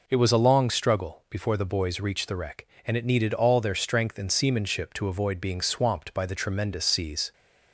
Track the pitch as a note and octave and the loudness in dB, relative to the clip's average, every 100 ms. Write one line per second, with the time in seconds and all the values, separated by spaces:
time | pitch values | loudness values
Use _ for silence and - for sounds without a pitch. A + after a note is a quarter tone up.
0 | _ C3 A#2 A#2 B2 C3+ B2+ - B2+ G#2+ | _ 4 4 6 6 6 2 0 2 2
1 | D#2+ - _ F#2+ - G#2 F#2+ G2 F#2 F2 | -2 -12 _ -6 -2 -2 0 0 -2 -2
2 | G2+ F#2 - F#2 D#2 - - - - A2+ | -2 -2 -4 -6 -8 -12 -20 -12 -4 -2
3 | A#2+ B2 A2 A2 A#2 B2 G#2+ F#2 - A#2 | 2 2 2 2 4 4 2 -2 0 0
4 | A2+ - F#2+ - C#3 A#2+ G2 - E2 - | 0 -4 -2 0 2 0 -2 -4 -6 -4
5 | G2+ F#2 G2+ F#2 G2 F2+ - - A#2+ F2 | -4 0 -2 -2 -4 -4 -4 0 0 0
6 | - - F#2 F#2 - G2 G#2 F2+ - - | -4 -4 -4 -4 -4 -2 -4 -2 -2 -2
7 | D#2+ D2 - _ _ _ _ | -4 -6 -8 _ _ _ _